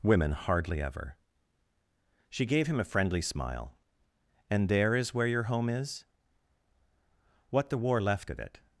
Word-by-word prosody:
Women 95 -9 +5
hardly 85 +1 -1
ever." 70 -2 -8 1.1
She 130 - -2
gave 155 +4 +3
him 155 -5 0
a 90 -8 -3
friendly 95 -3 +2
smile. 65 -5 -5 0.7
"And 100 -1 +2
there 105 +3 +4
is 125 -1 0
where 120 -1 +2
your 120 0 +1
home 120 0 -1
is?" 135 +4 -4 1.5
"What 140 +2 +1
the 140 - -1
war 120 -1 +2
left 100 -1 -1
of - - -11
it - - -12
105 Hz, 150 wpm, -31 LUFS, 85-125 Hz, 1.5 s, Women